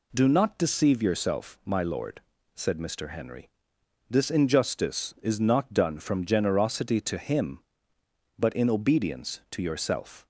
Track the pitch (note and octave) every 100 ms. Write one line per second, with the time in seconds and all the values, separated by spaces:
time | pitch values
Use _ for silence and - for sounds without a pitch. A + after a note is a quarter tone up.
0 | _ A#2+ C3 D#3+ G#3 - E3 - D3 B2
1 | G#2 E2+ F#2 C#2 - - - F#2+ E2+ C2+
2 | G#1+ - _ _ _ - - D#2+ D#2+ -
3 | D2+ D#2+ B1+ B1+ - _ _ _ _ _
4 | _ B2+ C3+ D#3 C#3 C3+ A#2+ - D#2+ -
5 | - - A2 G#2+ A2 B2+ - G2+ E2+ D#2
6 | - F#2+ F2+ A2 G#2 G2 A2 - A#2+ A2+
7 | - F#2 - D3 D#2+ C#2+ _ _ _ _
8 | _ _ _ - A2+ A#2+ A#2+ A2 G#2+ D3+
9 | F#2 C2 - - _ - E2+ D#2 - D2
10 | - -